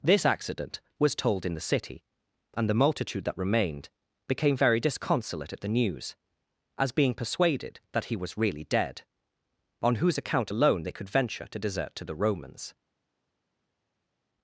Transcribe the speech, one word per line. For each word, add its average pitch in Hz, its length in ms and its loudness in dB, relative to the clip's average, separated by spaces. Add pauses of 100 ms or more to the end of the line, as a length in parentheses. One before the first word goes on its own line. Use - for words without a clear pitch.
This 190 220 4
accident 90 560 -2 (160)
was 147 180 2
told 98 300 0
in 87 80 0
the 80 140 -6
city, - 360 -2 (520)
and 113 140 2
the 107 120 4
multitude 131 440 0
that - 120 -2
remained 92 520 0 (380)
became 139 300 2
very 120 220 4
disconsolate 120 760 -2
at - 60 -12
the - 80 -6
news, 104 480 -2 (600)
as 135 140 0
being 135 220 4
persuaded - 680 -2 (120)
that 113 140 0
he 120 100 -2
was 90 220 -4
really 98 260 0
dead, 92 400 0 (800)
on 120 140 4
whose 160 220 0
account 131 340 -2
alone 107 360 2
they 87 80 -4
could - 180 -10
venture - 380 0
to - 100 -10
desert 92 380 -4
to - 80 -10
the 80 120 -6
Romans. 85 600 -2 (1700)